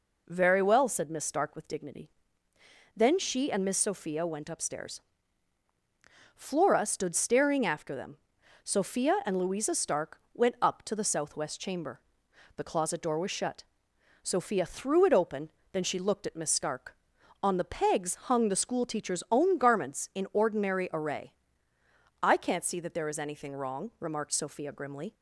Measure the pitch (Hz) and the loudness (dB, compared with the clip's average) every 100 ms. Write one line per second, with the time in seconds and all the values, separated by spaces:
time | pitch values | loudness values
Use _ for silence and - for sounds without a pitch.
0 | _ _ _ 175 180 190 190 226 262 - | _ _ _ 2 4 4 6 4 4 -2
1 | 151 160 - 147 151 160 - 151 147 - | -4 -4 -4 -4 -4 -6 -10 -10 -10 -16
2 | 151 _ _ _ _ _ - - _ - | -18 _ _ _ _ _ -20 -20 _ 2
3 | 233 370 - 254 262 196 190 190 214 185 | 4 4 0 -2 -2 0 0 0 -2 -4
4 | 165 151 175 151 151 160 - 131 - - | -6 -4 -4 -6 -10 -8 -8 -8 -10 -14
5 | _ _ _ _ _ _ _ _ _ _ | _ _ _ _ _ _ _ _ _ _
6 | _ - - _ - 285 381 170 190 - | _ -20 -20 _ -2 4 6 6 2 -2
7 | 185 - - 240 285 285 196 151 - 135 | -2 -2 2 4 4 2 2 -2 -4 -10
8 | 98 147 _ _ _ _ - 202 185 247 | -10 -16 _ _ _ _ -2 -2 0 0
9 | 262 403 - 185 185 196 220 339 - 147 | 2 0 0 0 0 0 -2 -2 -2 -2
10 | 156 - _ - 240 - 175 - - 214 | -4 -12 _ 0 0 4 0 0 -6 -4
11 | 202 165 147 147 151 - - 180 143 117 | 0 -2 -2 -6 -8 -6 -6 -6 -8 -12
12 | _ _ _ _ - - 147 165 160 170 | _ _ _ _ -18 -12 -4 -2 -2 -2
13 | 170 156 196 - 175 - _ _ _ _ | -2 -2 -4 -4 -6 -6 _ _ _ _
14 | _ _ - 185 - 196 170 - 254 320 | _ _ -2 -2 0 -2 -2 -4 2 6
15 | 381 220 170 135 160 _ _ 190 180 185 | 8 6 4 -6 -10 _ _ -4 -2 -2
16 | 190 196 - - 156 - 165 127 - _ | -2 -2 -4 -6 -2 -2 -2 -6 -12 _
17 | _ _ _ _ 196 185 175 - 415 254 | _ _ _ _ 0 2 -2 0 2 2
18 | 180 - - 240 220 190 - 247 247 220 | 0 -8 0 2 4 2 0 -2 -2 -4
19 | - 180 - 240 370 339 247 220 135 - | -4 -6 2 4 4 6 4 4 -2 -8
20 | - 196 190 214 220 214 196 190 185 160 | -8 -6 -2 2 2 2 0 -2 -2 -4
21 | 151 120 - _ _ _ _ _ _ _ | -4 -6 -10 _ _ _ _ _ _ _
22 | _ _ 180 359 - 180 - 175 165 165 | _ _ 2 4 2 -2 -2 -6 -6 -4
23 | 151 151 147 147 143 139 135 135 226 _ | -4 -4 -6 -8 -10 -6 -6 -6 -10 _
24 | 160 151 147 - 147 - 143 139 143 143 | -6 -6 -4 -4 -4 -8 -10 -10 -10 -10
25 | 165 _ | -12 _